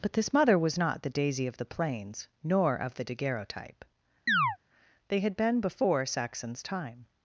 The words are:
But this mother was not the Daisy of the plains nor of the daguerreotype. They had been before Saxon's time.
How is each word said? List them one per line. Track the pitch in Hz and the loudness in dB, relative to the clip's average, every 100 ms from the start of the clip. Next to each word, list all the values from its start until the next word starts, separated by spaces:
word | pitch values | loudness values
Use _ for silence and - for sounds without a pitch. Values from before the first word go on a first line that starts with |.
But | 202 | 0
this | - 220 | -2 2
mother | - 262 185 | 4 6 6
was | 160 175 | 4 0
not | 165 - | -2 -2
the | 143 | -4
Daisy | 135 143 131 127 | 0 0 0 -4
of | - | -4
the | 120 | -8
plains | - 165 117 101 107 - _ | -2 -2 -2 -8 -12 -16 _
nor | 156 190 165 123 | 0 2 2 0
of | 127 | -4
the | - | -6
daguerreotype. | 123 123 139 120 98 - - _ - _ _ _ - 1077 1047 807 _ _ _ _ _ | -8 -4 -2 -2 -6 -10 -12 _ -20 _ _ _ 0 2 2 -2 _ _ _ _ _
They | 202 | -2
had | 208 190 | 0 0
been | 226 240 | 2 2
before | 196 - 208 143 | 0 0 2 2
Saxon's | 131 - 120 - 117 117 | 0 -4 -4 -6 -10 -10
time. | - 190 135 120 117 _ | -8 -8 -8 -12 -20 _